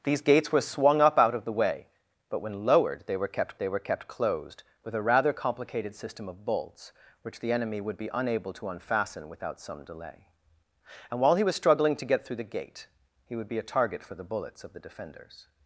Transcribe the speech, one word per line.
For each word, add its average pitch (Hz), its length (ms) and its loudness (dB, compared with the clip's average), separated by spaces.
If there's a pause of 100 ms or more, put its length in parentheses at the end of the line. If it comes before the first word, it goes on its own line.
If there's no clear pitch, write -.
These 143 180 0
gates 151 300 6
were 147 100 4
swung 143 380 4
up 147 200 6
out 117 160 6
of 110 100 -6
the 117 60 -4
way, 101 340 0 (460)
but 90 100 -2
when 104 240 -8
lowered 110 400 4
they 95 120 -2
were 95 100 -2
kept - 300 -4
they 98 120 -2
were 98 100 -2
kept - 280 -4
closed 82 580 -4 (200)
with 110 100 -8
a 110 60 -2
rather 127 320 4
complicated 117 640 -6
system - 320 -10
of 92 160 -14
bolts - 480 -4 (300)
which - 180 -12
the 117 140 0
enemy 110 260 -2
would 101 160 -6
be 107 160 -8
unable 113 400 -2
to 101 160 -10
unfasten 90 600 -4
without 82 320 -10
some 76 200 -12
delay; 80 460 -14 (840)
and 123 120 -4
while 147 140 6
he 208 80 0
was 185 120 0
struggling 151 400 4
to - 80 -10
get 127 220 0
through 123 100 -6
the 113 80 -8
gate, - 440 -10 (360)
he 120 120 -10
would 110 120 -8
be 113 100 -4
a 104 100 -6
target 107 360 0
for - 100 -14
the 90 140 -12
bullets 101 340 -6
of - 120 -16
the 85 60 -12
defenders. - 680 -16 (200)